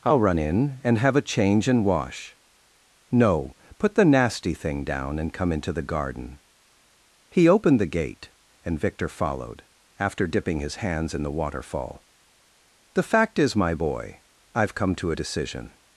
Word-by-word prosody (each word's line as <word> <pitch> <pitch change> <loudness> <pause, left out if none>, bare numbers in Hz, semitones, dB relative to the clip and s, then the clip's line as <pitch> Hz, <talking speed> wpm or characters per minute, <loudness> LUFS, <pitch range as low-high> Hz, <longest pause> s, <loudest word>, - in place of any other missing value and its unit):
"I'll 150 - +5
run 95 -7 +3
in 115 - 0
and 120 -1 +3
have 135 +4 +3
a 145 - +6
change 105 -2 +2
and 125 -5 +4
wash." 80 -10 -2 0.8
"No; 110 - +3 0.2
put 210 -1 0
the 220 - +7
nasty 125 - +4
thing 70 -3 -5
down 70 +2 -5
and 80 0 -5
come 90 -3 -1
into 75 -3 -3
the - - -4
garden." 60 -1 -6 0.9
He 175 -3 +6
opened 175 - +6
the 100 - +1
gate, 80 -4 -6 0.3
and 85 -3 -3
Victor - - -3
followed, 65 -4 -6 0.4
after - - -1
dipping 85 -4 -2
his 75 +1 -6
hands 80 -2 -4
in 75 - -4
the 75 - -4
waterfall. 75 -2 -7 0.9
"The 185 - +2
fact 225 +1 +3
is, 140 -7 +3
my 85 -5 +2
boy, 80 -1 -5 0.3
I've - - +1
come 95 -1 -1
to 85 -1 -3
a - - -1
decision. - - -6
90 Hz, 165 wpm, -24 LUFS, 75-130 Hz, 0.9 s, the